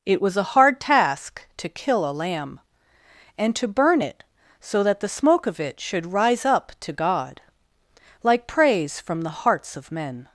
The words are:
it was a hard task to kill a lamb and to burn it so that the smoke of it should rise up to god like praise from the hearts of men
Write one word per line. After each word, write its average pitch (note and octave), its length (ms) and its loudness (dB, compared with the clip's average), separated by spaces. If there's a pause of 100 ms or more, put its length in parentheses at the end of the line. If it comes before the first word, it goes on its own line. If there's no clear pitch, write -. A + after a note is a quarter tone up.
it G3 180 0
was F#3+ 160 0
a G3+ 60 0
hard C4+ 380 4
task G3 600 0 (160)
to F3 100 -10
kill G3+ 400 -2
a C#3+ 40 -4
lamb D3+ 480 -6 (760)
and A3 180 0
to B3 120 -4
burn C#4 340 2
it - 240 -6 (360)
so G#3 220 -2
that G3+ 180 2
the G#3 80 -6
smoke D#4+ 380 2
of F#3 140 -6
it D3 180 -6
should F3 340 -6
rise A#3 340 0
up C4 340 0
to - 120 -10
god D3 500 -4 (800)
like A#3+ 240 2
praise A3 520 2
from E3 220 -6
the D#3+ 80 -4
hearts - 460 -2
of C#3 160 -14
men C#3 320 -8 (120)